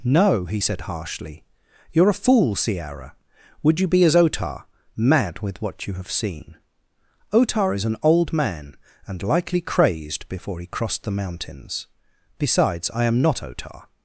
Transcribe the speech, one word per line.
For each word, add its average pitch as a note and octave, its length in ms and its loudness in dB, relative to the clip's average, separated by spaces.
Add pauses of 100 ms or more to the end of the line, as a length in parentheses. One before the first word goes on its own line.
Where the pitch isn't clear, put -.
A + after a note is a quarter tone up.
"No," C3 420 4
he G2+ 160 -4
said G2+ 220 -4
harshly. D#2 640 -10 (460)
"You're F3+ 180 4
a G3 40 2
fool, G3 420 4
Ciara. D2 600 -6 (480)
Would D#3+ 180 4
you F#3 80 2
be F3+ 160 4
as D#3+ 120 6
Otar, F#2+ 500 2 (300)
mad A2+ 440 2
with G2 220 -6
what G2+ 260 -6
you F#2+ 60 -4
have F2+ 160 -8
seen?" E2 480 -6 (760)
"Otar G#3 420 2
is G3+ 100 -2
an D3+ 180 0
old D#3+ 320 4
man, E2+ 420 -4 (320)
and F#2 140 -6
likely E3+ 400 0
crazed D#2+ 640 0
before F2+ 320 -8
he F2 60 -10
crossed - 380 -6
the G#2+ 80 -4
mountains. F2 760 -8 (500)
Besides G#2 560 0
I A#2+ 120 0
am A#2+ 160 2
not D3+ 200 0
Otar." - 460 -12 (160)